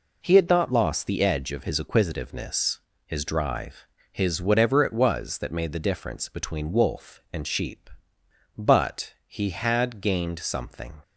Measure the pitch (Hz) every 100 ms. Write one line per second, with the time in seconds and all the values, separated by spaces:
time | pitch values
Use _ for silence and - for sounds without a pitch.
0 | _ _ - 190 170 175 160 123 90 76
1 | - 101 98 73 65 71 - 73 - 117
2 | 90 69 64 - 57 - - - _ _
3 | _ 73 73 80 73 57 53 - _ _
4 | _ - 92 80 90 104 113 135 135 113
5 | 123 64 53 - - 82 82 80 95 90
6 | 62 55 - - - 80 76 107 101 -
7 | - - _ 82 - - 87 110 - -
8 | _ _ _ _ _ - 107 120 64 -
9 | - _ _ - 101 85 117 120 123 113
10 | 101 92 85 85 - 67 60 - - 76
11 | _